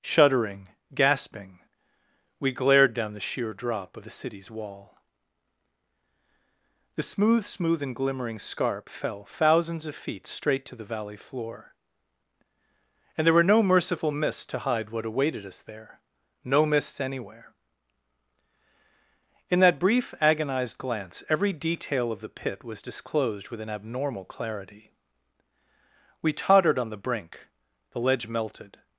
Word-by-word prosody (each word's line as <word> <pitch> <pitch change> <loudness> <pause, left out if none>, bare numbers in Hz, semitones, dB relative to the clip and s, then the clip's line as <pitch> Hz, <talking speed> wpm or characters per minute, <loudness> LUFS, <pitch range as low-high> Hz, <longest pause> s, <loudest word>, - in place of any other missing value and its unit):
Shuddering, 115 - +4 0.3
gasping, 95 -3 +2 0.8
we 135 - +1
glared 135 -1 +6
down 110 -3 -3
the 105 - -11
sheer 110 +2 -3
drop 110 -3 -5
of - - -14
the - - -13
City's 95 -2 -7
wall. 105 -3 -11 2.0
The - - -2
smooth 225 +2 +3
smooth 165 -5 0
and 130 -2 -4
glimmering 125 -3 -3
scarp - - -2
fell 100 0 -7
thousands 160 +4 +2
of 150 - -7
feet 95 - -9
straight 135 -2 0
to - - -10
the 110 -2 -12
valley 105 -1 -7
floor. 115 0 -10 1.4
And 155 - +1
there 165 - +8
were 170 0 +7
no 210 +5 +6
merciful 180 -5 +3
mists 150 +1 -1
to - - -4
hide 115 -5 -2
what 115 0 -5
awaited 120 -1 -1
us 95 -1 -8
there; 110 0 -16 0.5
no 145 +4 +4
mists 150 -2 +1
anywhere. 125 -4 -7 2.0
In 180 - +3
that 180 -2 +7
brief, 225 +7 +2
agonized 145 -6 +2
glance 110 -8 -5
every 195 +6 +2
detail 145 -8 -2
of 105 - -12
the - - -9
Pit - - -7
was - - -8
disclosed 115 -10 -2
with 115 - -9
an 110 0 -8
abnormal 115 +2 -5
clarity. 105 0 -9 1.3
We 160 - +2
tottered 190 -3 +5
on 120 -3 -3
the 110 - -9
brink. 105 -5 -6 0.4
The - - -6
ledge 125 -2 +1
melted. 110 -3 -6
125 Hz, 135 wpm, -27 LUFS, 110-155 Hz, 2.0 s, there